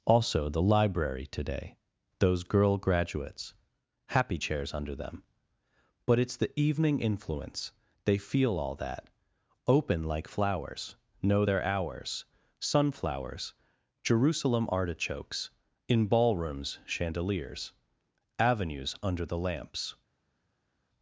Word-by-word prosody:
Also 115 -10 +5
the 80 +3 +1
library 90 -10 +3
today: - - -6 0.4
those 90 -2 +3
girl 100 +1 +4
graduates. 85 -3 -1 0.5
Happy - - +2
chairs 70 -2 -2
under 75 -2 -5
them. - - -10 0.8
But 120 -1 +6
it's 125 0 0
the - - -2
evening 150 -1 +3
influence. 100 - -3 0.3
They 100 -1 +5
feel 115 0 +1
all 70 -3 -3
that. - - -7 0.6
Open 130 - +4
like 80 0 -3
flowers, 100 -4 -2 0.3
know 100 +1 +4
their 100 -2 +3
hours, 95 -3 -2 0.3
sunflowers, 80 - 0 0.5
Jerusalem 120 -2 +3
artichokes, 95 -3 -2 0.4
in 115 -3 +5
ballrooms, 85 -12 +2
chandeliers, 85 +3 -3 0.7
avenues 90 - +1
under 90 -4 -1
the 85 +1 -4
lamps. 85 -3 -4
95 Hz, 105 wpm, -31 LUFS, 80-115 Hz, 0.8 s, But